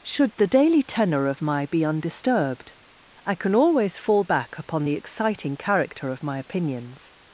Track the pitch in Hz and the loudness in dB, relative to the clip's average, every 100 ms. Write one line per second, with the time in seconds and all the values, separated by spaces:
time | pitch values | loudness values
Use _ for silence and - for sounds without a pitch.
0 | - - 269 - 196 262 311 330 - - | -6 0 0 2 4 6 6 4 2 0
1 | 208 147 139 135 151 143 143 165 156 156 | 2 2 0 -2 -2 -2 0 0 0 0
2 | 165 - 262 240 139 127 - - - - | -4 -4 0 0 0 -4 -12 -20 -20 -20
3 | - - - 185 190 208 330 302 202 - | -20 -10 -6 -2 2 4 4 4 0 -2
4 | - 208 190 156 120 - - 160 147 147 | 2 2 2 0 -2 -12 -6 -2 -2 -2
5 | - - 220 208 143 139 - 202 139 - | -6 -4 -2 -2 -6 -6 0 0 0 -6
6 | 135 131 147 135 - 190 160 127 120 131 | -8 -6 -6 -6 -6 -4 -4 -4 -10 -12
7 | - - - | -14 -16 -20